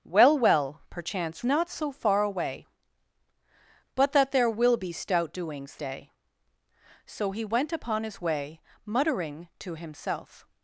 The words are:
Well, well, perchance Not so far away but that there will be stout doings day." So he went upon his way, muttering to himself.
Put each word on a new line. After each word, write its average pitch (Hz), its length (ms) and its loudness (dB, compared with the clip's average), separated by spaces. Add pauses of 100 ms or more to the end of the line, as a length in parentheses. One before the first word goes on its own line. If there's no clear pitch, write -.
Well, 233 340 6
well, 156 520 4
perchance 170 560 -6
Not 302 260 0
so 294 220 -6
far 208 300 0
away 160 440 -4 (1300)
but 269 160 2
that 269 200 4
there 247 180 2
will 233 260 2
be 185 160 -6
stout 170 400 -2
doings 151 440 -8
day." 139 340 -8 (960)
So 202 260 -4
he 220 120 -4
went 233 280 0
upon 220 320 -4
his 214 160 -10
way, 156 400 -4 (240)
muttering 196 640 -2 (120)
to 175 140 -8
himself. 156 720 -8 (180)